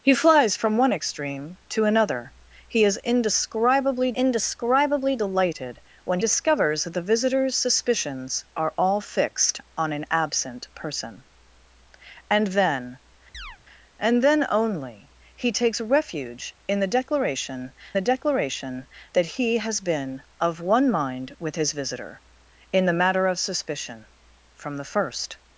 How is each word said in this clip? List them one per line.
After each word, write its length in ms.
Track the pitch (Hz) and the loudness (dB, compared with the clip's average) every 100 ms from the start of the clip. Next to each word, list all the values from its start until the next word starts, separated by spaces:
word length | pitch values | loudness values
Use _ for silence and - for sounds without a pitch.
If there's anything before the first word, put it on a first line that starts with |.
He 120 | - | 4
flies 420 | 262 330 311 226 - | 6 6 6 4 2
from 200 | 220 214 | 0 2
one 140 | 262 | 2
extreme, 680 | 175 - - 143 139 147 185 _ | 0 -4 -6 -6 -6 -10 -14 _
to 160 | 226 | 0
another; 480 | 214 220 202 127 123 - - - - | 2 4 2 -2 -6 -20 -20 -20 -4
he 180 | 233 | 2
is 140 | 208 196 | 4 2
indescribably 1080 | - 247 220 - - 220 240 269 269 254 254 | 0 0 2 -2 -2 0 2 4 2 0 -2
indescribably 1000 | 233 262 233 - - 233 262 285 285 269 | 2 0 0 -2 -4 0 2 2 2 0
delighted 640 | 254 202 185 185 156 127 120 - - | 0 0 2 0 -2 -10 -12 -20 -12
when 180 | - 180 | -4 0
discovers 640 | 214 - - 294 156 151 | 0 0 2 2 2 0
that 120 | 175 | -4
the 160 | 175 180 | -4 0
visitor's 460 | 226 254 262 262 - | 0 2 0 0 -2
suspicions 880 | - - - 233 147 131 131 - - - | 0 0 0 -2 -2 -6 -6 -8 -8 -4
are 180 | 160 - | -2 0
all 240 | 185 208 | 2 0
fixed 600 | - - 123 - - - - - | -2 -2 0 0 -2 -2 -12 -4
on 140 | 156 | -4
an 120 | 147 151 | -4 0
absent 580 | 165 156 - 131 123 - | 0 0 -4 -6 -10 -16
person. 480 | - 156 143 117 110 - _ _ - - _ _ - - - _ | -10 -8 -8 -10 -14 -20 _ _ -20 -20 _ _ -20 -20 -20 _
And 200 | 208 208 | 2 4
then, 500 | 190 185 135 123 127 _ _ - - 1077 880 - - - - | 4 2 2 -4 -14 _ _ -20 -16 -14 -16 -20 -20 -20 -2
and 240 | 226 240 | 2 4
then 240 | 269 302 - | 4 4 2
only, 600 | 214 226 180 131 104 143 - - | 0 0 -2 -6 -12 -20 -20 -20
he 160 | - 240 | -4 -2
takes 300 | 208 240 220 | 0 0 0
refuge 760 | 220 285 311 156 123 123 - _ - | 2 2 2 -8 -8 -10 -14 _ -4
in 100 | 202 | 0
the 160 | 190 | 2
declaration 800 | 240 262 294 208 135 - 131 127 - - | 0 0 0 0 -2 -6 -8 -8 -12 -4
the 160 | 196 190 | -2 0
declaration 760 | 254 302 262 139 - 135 127 135 - - | 0 0 0 -2 -4 -8 -8 -12 -20 -2
that 140 | 175 | 0
he 320 | 170 - 240 226 | 0 -2 0 0
has 240 | 220 214 | -2 -4
been 400 | 185 151 135 135 - _ | -2 -2 -4 -8 -14 _
of 220 | 170 165 | -2 -2
one 280 | 170 233 277 | 2 4 4
mind 460 | 180 135 127 131 - | 2 -2 -4 -10 -8
with 180 | 160 165 | -6 -2
his 160 | 147 | -2
visitor, 480 | 147 131 127 95 110 _ _ _ _ - | -2 -6 -8 -10 -16 _ _ _ _ 0
in 140 | 190 | 2
the 120 | 180 170 | 2 4
matter 300 | 180 185 190 | 2 2 0
of 100 | 180 | 0
suspicion, 680 | - 180 - 143 - 113 104 _ _ _ _ | -4 -6 -6 -8 -8 -14 -18 _ _ _ _
from 220 | - 151 139 | -14 -10 -8
the 100 | 139 | -4
first. 500 | 208 151 - - - _ | -2 -2 -6 -10 -12 _